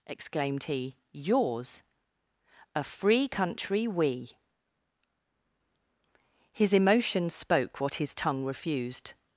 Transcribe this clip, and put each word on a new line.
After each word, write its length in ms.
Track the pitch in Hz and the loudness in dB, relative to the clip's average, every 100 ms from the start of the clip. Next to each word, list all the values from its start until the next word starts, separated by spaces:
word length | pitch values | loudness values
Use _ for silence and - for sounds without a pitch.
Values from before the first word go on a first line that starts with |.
| - | -14
exclaimed 580 | - - 160 139 139 | -8 -4 -2 -2 -2
he, 300 | - 135 131 - _ | -4 -4 -6 -12 _
"yours 720 | 147 143 262 165 117 127 - _ _ _ _ _ _ _ - - | -8 0 2 2 -2 -8 -12 _ _ _ _ _ _ _ -20 -6
a 80 | - | -6
free 440 | 139 - 196 240 277 | -6 0 4 4 2
country 640 | - 180 - - 202 233 | 0 -2 -2 -2 -2 0
we"! 500 | 175 151 127 120 _ _ _ _ _ _ _ _ _ _ _ _ _ _ _ _ _ _ _ _ _ _ | 2 2 0 -8 _ _ _ _ _ _ _ _ _ _ _ _ _ _ _ _ _ _ _ _ _ _
His 220 | - 202 | 0 4
emotions 600 | 196 190 233 - 190 170 | 6 6 4 4 -2 0
spoke 480 | - - 160 123 - | -2 2 2 0 -4
what 160 | 139 - | -4 -2
his 200 | 147 - | -4 -2
tongue 280 | 160 135 | -2 -2
refused. 680 | 135 135 170 143 123 127 - - _ | -4 -6 -4 -4 -4 -8 -12 -18 _